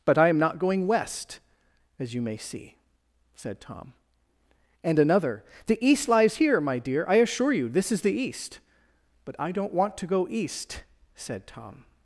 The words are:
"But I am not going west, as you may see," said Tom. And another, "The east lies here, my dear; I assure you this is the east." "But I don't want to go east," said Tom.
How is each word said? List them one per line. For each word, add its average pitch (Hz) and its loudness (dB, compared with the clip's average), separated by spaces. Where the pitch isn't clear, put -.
"But 147 4
I 160 8
am 160 2
not 160 0
going 185 0
west, - -4
as 120 -8
you 123 -4
may 113 -4
see," - -14
said 101 -12
Tom. 90 -18
And 165 2
another, 151 2
"The 220 2
east 277 4
lies 220 4
here, 294 4
my 139 -2
dear; 135 -2
I 185 2
assure 240 4
you 131 -2
this 156 0
is 208 0
the 196 2
east." - -6
"But 135 -12
I 156 -4
don't 190 -4
want 196 0
to 185 -8
go 185 0
east," - -8
said - -10
Tom. 113 -18